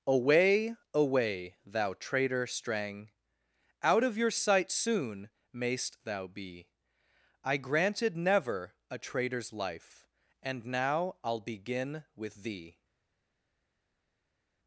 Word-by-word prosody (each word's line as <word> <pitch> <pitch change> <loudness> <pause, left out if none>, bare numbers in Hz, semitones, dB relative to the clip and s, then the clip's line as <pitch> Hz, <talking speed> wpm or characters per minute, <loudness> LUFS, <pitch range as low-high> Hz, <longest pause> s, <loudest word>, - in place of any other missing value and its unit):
"Away, 180 - +6 0.2
away, 115 -11 +1
thou 105 -1 -1
traitor 130 +2 0
strang! 105 -3 -4 0.7
Out 225 - +6
of 250 -4 +1
your 230 0 +3
sight 195 -3 +4
soon 120 - 0 0.2
may'st 125 +1 -3
thou 100 -4 -5
be! 90 -2 -13 0.7
I 135 +2 +2
granted 170 - +1
never 190 +3 +1
a - - -8
traitor's 125 -2 -3
life, 100 -3 -8 0.3
And 130 -3 -6
now 140 +9 0
I'll 115 -1 -2
begin 125 +8 -6
with 105 -1 -10
thee." 85 -7 -9
125 Hz, 100 wpm, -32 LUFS, 105-160 Hz, 0.7 s, Away